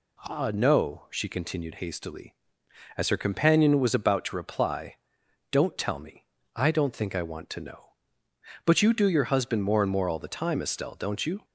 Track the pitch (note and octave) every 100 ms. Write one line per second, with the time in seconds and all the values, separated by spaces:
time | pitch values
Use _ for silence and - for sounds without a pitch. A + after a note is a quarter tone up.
0 | _ _ - D3+ B2+ G#2 B2+ C#3+ D#2 -
1 | _ - G2 - E2+ F2 E2 - F2 -
2 | F2+ D2+ - _ _ _ _ - - -
3 | - G2+ G2+ G2 D#3 D#3+ D3+ C#3+ B2+ B2
4 | G#2 G2+ - F#2+ E2+ - G2+ D2 D#2+ -
5 | _ _ _ _ _ C#3 F3+ - - D2
6 | D#2 - _ _ _ - C#3 D#3 C#3+ -
7 | G2+ F#2 E2+ D#2+ E2 - D2+ - _ _
8 | _ _ _ _ - - - E3 G#3 A3+
9 | G3+ D#3+ A#2+ C3+ A#2+ A2 G2+ G#2+ G2 G2
10 | F#2 E2 - - E3+ C3+ D2+ - C2 -
11 | G2 G#2+ D3+ G3 _